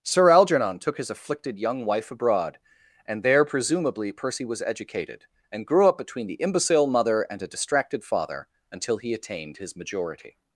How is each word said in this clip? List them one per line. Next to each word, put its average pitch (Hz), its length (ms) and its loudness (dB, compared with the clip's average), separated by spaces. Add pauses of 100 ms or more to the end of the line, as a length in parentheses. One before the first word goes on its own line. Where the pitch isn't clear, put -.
Sir 185 260 4
Algernon 147 500 6
took - 180 -4
his 127 120 -8
afflicted 120 500 -8
young 117 260 -2
wife 107 260 -2
abroad, 107 460 0 (480)
and 107 180 -6
there 139 220 6
presumably 131 680 -2
Percy 131 340 -6
was 113 160 -6
educated, 95 640 -8 (260)
and 107 160 -10
grew 190 200 6
up 180 100 4
between - 300 -8
the 90 80 -6
imbecile 165 520 2
mother 113 420 2
and 101 120 -10
a 95 60 -6
distracted - 560 -2
father, 73 440 -4 (240)
until 107 260 -4
he 117 160 -6
attained 80 440 -10
his 95 180 -12
majority. 87 600 -8 (180)